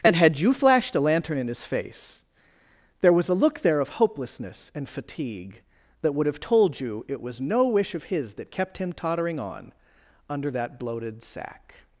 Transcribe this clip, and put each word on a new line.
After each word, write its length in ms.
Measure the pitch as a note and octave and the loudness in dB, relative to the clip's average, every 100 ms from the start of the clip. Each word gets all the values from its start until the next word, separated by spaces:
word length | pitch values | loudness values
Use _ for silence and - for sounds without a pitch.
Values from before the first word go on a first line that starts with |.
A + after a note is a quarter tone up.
And 120 | E3+ | 4
had 240 | E3+ E3 C#3 | 6 6 6
you 140 | G3 | 2
flashed 420 | C4+ C4+ B3+ - | 4 6 6 4
a 40 | D#3 | 0
lantern 380 | D3 E3 E3 C#3+ | 2 2 0 -4
in 100 | A#2+ | -4
his 180 | A#2+ | -6
face 580 | - B2 G2 - - - _ _ _ _ _ _ _ _ | -4 -4 -4 -12 -16 -18 _ _ _ _ _ _ _ _
there 120 | F3+ | 6
was 160 | F3 F3 | 6 2
a 40 | |
look 280 | F#3 D4+ G#3 | 2 2 4
there 180 | F3 D3+ | 2 2
of 100 | C3+ | -2
hopelessness 800 | - A3+ D3 B2 - G2 - - | 2 0 0 -10 -10 -12 -12 -12
and 120 | D3+ C3+ | -10 -10
fatigue 760 | - - - C3 G2+ F#2+ G2+ _ _ _ _ | -10 -12 -8 -8 -8 -12 -16 _ _ _ _
that 120 | D#3 | -2
would 140 | C#3+ D3 | 2 0
have 120 | C#3+ | -2
told 400 | - A3+ F#3+ C3+ | 2 4 4 2
you 240 | B2+ G#2+ - | -6 -6 -8
it 140 | C3+ | -8
was 200 | A#2+ A#2 | -8 -6
no 260 | C3+ A#3 C4 | -2 0 2
wish 280 | G#3 G3 | 2 0
of 100 | D#3+ | -6
his 300 | - F3 A#2 | -4 -4 -4
that 160 | - - | -10 -10
kept 260 | - F#3 - | -6 -6 -4
him 160 | F3+ | -8
tottering 460 | - E3 E3+ E3+ D#3 | -4 -4 -2 -4 -4
on 340 | G2+ G1+ - _ _ _ _ _ _ | -8 -10 -16 _ _ _ _ _ _
under 220 | C#3+ C#3+ | -6 -4
that 280 | B2 A#2+ B2 | -4 -4 -6
bloated 440 | A#2+ A#2 A2+ A2 | -6 -6 -8 -10
sack. 600 | - - - - _ - _ _ | -12 -10 -12 -14 _ -20 _ _